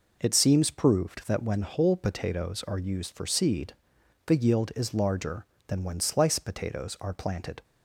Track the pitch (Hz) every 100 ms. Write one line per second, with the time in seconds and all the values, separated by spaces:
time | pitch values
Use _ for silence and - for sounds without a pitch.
0 | _ _ 117 - 135 147 151 - 143 98
1 | 87 - - 107 117 101 98 - 170 185
2 | 101 - 95 87 85 92 - 98 92 95
3 | 90 - - - 175 90 - - _ _
4 | _ _ - 160 120 117 110 - 117 107
5 | 101 95 82 107 - _ - 98 92 87
6 | - - 156 - - 92 87 67 69 -
7 | 98 95 - 90 82 78 _ _